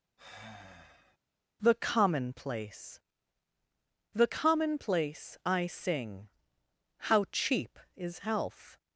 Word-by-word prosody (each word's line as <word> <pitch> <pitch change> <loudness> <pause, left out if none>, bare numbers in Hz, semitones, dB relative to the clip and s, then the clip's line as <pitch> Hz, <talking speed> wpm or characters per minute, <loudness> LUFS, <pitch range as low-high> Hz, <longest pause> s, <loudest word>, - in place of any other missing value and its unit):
The 235 0 +7
Commonplace 125 - -1 1.1
The 235 +2 +6
commonplace 290 - 0
I 180 0 +1
sing; 115 - -5 0.8
How 215 -3 +6
cheap 260 -5 0
is 175 -2 -7
health! 220 0 -4
185 Hz, 65 wpm, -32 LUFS, 145-230 Hz, 1.1 s, The